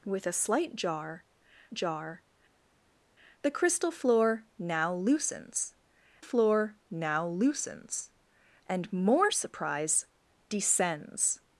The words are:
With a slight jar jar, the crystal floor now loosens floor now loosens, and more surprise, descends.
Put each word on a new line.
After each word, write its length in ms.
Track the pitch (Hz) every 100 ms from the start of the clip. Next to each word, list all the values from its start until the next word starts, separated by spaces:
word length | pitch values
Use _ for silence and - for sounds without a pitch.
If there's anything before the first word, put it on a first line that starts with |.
With 200 | 202 190
a 80 | 180
slight 420 | 175 - 233 339
jar 500 | - 180 156 156 165 _ _ _ - -
jar, 500 | 220 175 156 160 170 _ _ _ _ _ _ _ _ _ _ - _
the 100 | 294
crystal 400 | - 349 - 339
floor 540 | 330 254 226 220 226 - -
now 360 | 170 160 165
loosens 840 | 180 196 294 - - - - - _ _ _ _ _
floor 560 | - 240 220 214 214 - _
now 380 | 165 160 151 170
loosens, 840 | 175 262 294 - 76 - - - _ _ _ _ _ -
and 240 | 185 170
more 400 | 185 190 285 415
surprise, 720 | - - - 156 147 156 - - _ _ _ _
descends. 920 | 208 - - 180 151 - - - - _